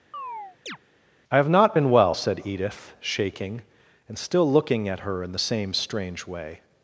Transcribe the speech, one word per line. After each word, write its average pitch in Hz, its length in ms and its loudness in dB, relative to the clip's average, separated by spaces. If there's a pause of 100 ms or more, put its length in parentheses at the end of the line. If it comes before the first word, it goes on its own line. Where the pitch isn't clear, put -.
(1300)
"I 135 80 4
have 143 120 2
not 202 260 4
been 143 160 4
well," 104 280 6
said 95 300 -2
Edith, 98 540 -8
shaking, 101 640 -4 (480)
and 110 80 -12
still 175 340 2
looking 120 380 4
at 92 120 -4
her 92 220 -4
in 90 100 -8
the 92 60 -4
same 101 360 -2
strange 90 520 -6
way. 85 360 -10 (220)